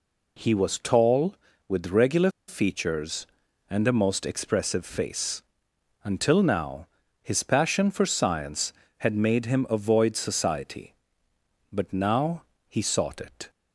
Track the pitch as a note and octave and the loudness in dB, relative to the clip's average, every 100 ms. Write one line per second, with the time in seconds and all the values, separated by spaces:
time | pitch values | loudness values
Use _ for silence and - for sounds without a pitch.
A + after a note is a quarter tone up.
0 | _ _ _ - A#2 G#2 F#2+ - - A#2+ | _ _ _ -4 0 2 2 -2 2 4
1 | A#2 C3 E3+ - _ _ _ F#2+ E2+ G2+ | 6 4 0 -6 _ _ _ -4 2 4
2 | B2+ E3 F#3 - - - G2 - F2 D#2 | 4 4 0 -2 -18 -2 -2 0 -4 -4
3 | D#2 - - _ _ _ _ G2+ A2 A#2+ | -6 -10 -12 _ _ _ _ -2 0 2
4 | G2 - D2+ - - G#2 - F#2 - - | 2 0 -6 -8 -2 -2 0 -4 -4 -6
5 | D2 - - - _ _ _ _ _ _ | -6 -6 -8 -8 _ _ _ _ _ _
6 | G#2 F#2+ - F3 F3+ F#2 C#2+ C2 - _ | -6 -2 2 4 4 0 -2 -10 -16 _
7 | _ _ - G#2+ - C3 E3 - G3 - | _ _ -6 -4 0 0 2 0 0 0
8 | G3 - G#2+ D#2+ D2 D2+ - _ _ _ | -2 0 0 0 -6 -6 -8 _ _ _
9 | A2+ G#2+ G#2+ A#2 A2+ C3 B2+ A2 G#2 A2 | -2 2 2 2 0 -2 0 -2 4 4
10 | A2+ A2 - - F#2 D2 C2+ - G1+ _ | 4 0 -6 -2 -2 -2 -8 -14 -18 _
11 | _ _ _ _ _ _ _ G2 F#2+ F#2+ | _ _ _ _ _ _ _ -6 -4 -2
12 | G2 A#2 D#3 E3+ _ _ _ A#2+ - - | 2 2 0 -6 _ _ _ -4 -2 -2
13 | D2+ - - _ - _ _ | -2 -6 -16 _ -20 _ _